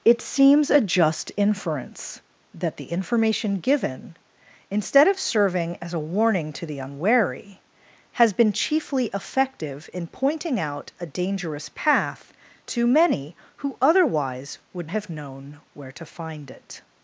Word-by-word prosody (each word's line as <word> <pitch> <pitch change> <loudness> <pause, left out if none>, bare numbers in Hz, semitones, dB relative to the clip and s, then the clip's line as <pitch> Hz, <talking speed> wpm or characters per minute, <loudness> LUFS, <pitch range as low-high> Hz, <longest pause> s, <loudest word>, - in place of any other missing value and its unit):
It 235 +1 +6
seems 280 +4 +5
a 290 - +7
just 170 -6 +1
inference 195 -9 -2 0.3
that - - -4
the - - -9
information 210 +2 0
given, 175 - -2 0.5
instead 245 - +5
of 390 0 +2
serving 185 - 0
as 175 0 -9
a 170 - -1
warning 180 0 0
to 170 - -7
the 150 -3 -7
unwary, 190 - 0 0.5
has 235 -4 +4
been 215 +2 +4
chiefly 270 0 -1
effective 190 - -3
in 180 -2 -5
pointing 285 - -2
out 145 -3 -5
a 175 - -5
dangerous 175 -2 -4
path 300 -1 0 0.3
to 235 -1 0
many 240 - +3 0.2
who 280 -2 -5
otherwise 155 - +2 0.2
would 175 -3 -7
have 210 0 -4
known 145 -2 -10
where 135 -2 -12
to 165 - -11
find 160 -4 -10
it. - - -14
190 Hz, 135 wpm, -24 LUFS, 155-240 Hz, 0.5 s, a